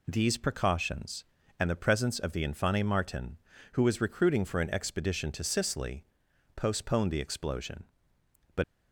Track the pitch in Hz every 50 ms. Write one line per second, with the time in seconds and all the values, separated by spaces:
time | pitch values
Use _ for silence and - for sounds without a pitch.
0 | _ - 92 113 110 117 117 - - 143 - - - 98 87 85 - - - 78
1 | - - - - - _ _ _ _ _ _ - 92 85 85 - - - 107 110
2 | 123 123 117 - - 87 - 85 78 71 71 - - 90 98 104 101 104 101 98
3 | 92 - - 69 64 62 78 - _ _ - - - - - - 123 120 110 -
4 | 117 104 - - 180 180 151 110 95 - - 90 82 80 - 98 - - - 90
5 | 80 95 90 - - 78 71 - 90 - - 202 190 - - - 65 60 65 73
6 | - _ _ _ _ _ _ _ _ _ _ - - 110 107 - - - - 117
7 | 107 90 80 73 69 - - - - 76 67 62 - - - - - _ _ _
8 | _ _ _ _ _ _ _ _ _ _ _ - 87 _ _ _ _ _